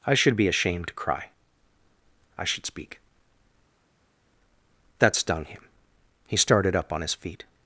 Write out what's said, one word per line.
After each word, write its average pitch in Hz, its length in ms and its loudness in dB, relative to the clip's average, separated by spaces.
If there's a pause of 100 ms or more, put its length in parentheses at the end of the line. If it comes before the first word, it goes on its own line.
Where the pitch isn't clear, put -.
I 135 100 4
should 131 200 4
be 104 120 4
ashamed 87 400 -2
to - 60 -12
cry - 320 -4 (1080)
I 87 80 -8
should - 220 -4
speak." - 340 -12 (2000)
That 110 180 4
stung 80 300 -2
him. - 160 -18 (680)
He - 80 -6
started 98 400 2
up 87 160 -2
on 78 100 -4
his 80 120 -6
feet. - 320 -12 (200)